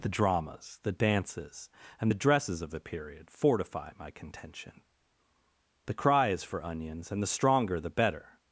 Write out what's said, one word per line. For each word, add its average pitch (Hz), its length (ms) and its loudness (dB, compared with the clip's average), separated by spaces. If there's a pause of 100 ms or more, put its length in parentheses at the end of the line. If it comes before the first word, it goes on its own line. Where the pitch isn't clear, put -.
The 104 80 -2
dramas, 92 720 0
the 104 100 -2
dances, 95 760 -2 (300)
and 110 120 2
the 110 60 4
dresses 104 480 2
of 78 80 -8
the 76 100 -8
period 76 520 -12
fortify 92 680 0
my 76 140 -12
contention. - 720 -16 (1040)
The 104 80 -4
cry 139 340 4
is 92 160 -2
for 85 180 -6
onions, 80 480 -8
and 101 120 -2
the 98 40 0
stronger 120 540 2
the 82 100 -8
better. 95 480 -2 (140)